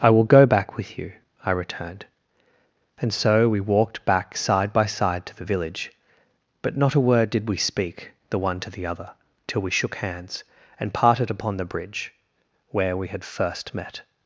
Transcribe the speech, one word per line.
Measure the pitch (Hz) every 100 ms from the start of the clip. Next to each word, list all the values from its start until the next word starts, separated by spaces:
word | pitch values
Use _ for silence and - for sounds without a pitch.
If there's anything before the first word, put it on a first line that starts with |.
"I | 117
will | 113
go | 110 139 135
back | 104 - -
with | 104 -
you," | 87 - _ _
I | -
returned. | 90 87 - 85 98 - _ _ _ _ _ _ _ _ _
And | 123
so | - 113 110 117
we | 104
walked | 101 101 110 -
back | - 92 -
side | - - 98 101
by | 110 107
side | - 95 90 -
to | -
the |
village, | 90 95 82 87 - _ _ _ _ _ _ _
but | - 135
not | 139
a | 147
word | 123 120 113
did | 110 110
we | 95
speak | - - 90 - - _ _
the | 101
one | 92 90
to | -
the | 92 87
other, | 87 85 - _ _ -
till | 110
we | 95
shook | - 117 -
hands | 101 87 92 - - _ _ _
and | 110
parted | - 120 117 117
upon | 104 110 95
the |
bridge, | 90 90 92 104 - _ _ _ _ _ _
where | 107 95
we | 92 92
had | 98
first | - - 90 - -
met. | 92 - - _ _